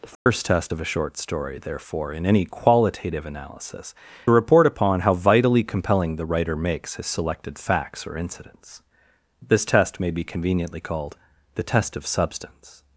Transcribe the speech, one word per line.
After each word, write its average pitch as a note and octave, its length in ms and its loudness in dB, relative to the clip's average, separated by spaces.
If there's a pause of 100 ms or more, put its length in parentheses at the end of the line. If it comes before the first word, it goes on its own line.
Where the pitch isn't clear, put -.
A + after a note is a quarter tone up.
The - 60 -20
first - 400 -2
test E2+ 260 0
of D#2+ 80 -6
a D#2+ 60 -8
short D2+ 320 -6
story, C#2 420 -8
therefore, D#2 540 -8
in E2 120 -6
any G2 200 4
qualitative F#2 800 0
analysis - 680 -14 (380)
report D3+ 360 8
upon F#2+ 340 2
how F#2+ 140 4
vitally A#2 480 4
compelling F#2 520 0
the D#2+ 120 -6
writer E2 280 0
makes D#2+ 400 -4
his - 120 -10
selected D#2+ 500 -6
facts - 480 -4
or D2 100 -10
incidents. - 680 -12 (580)
This - 240 0
test - 340 2
may F2+ 120 -2
be E2 120 -6
conveniently E2+ 560 -2
called D#2 380 -8 (380)
the - 80 -4
test - 340 -2
of - 80 -10
substance. - 760 -6 (140)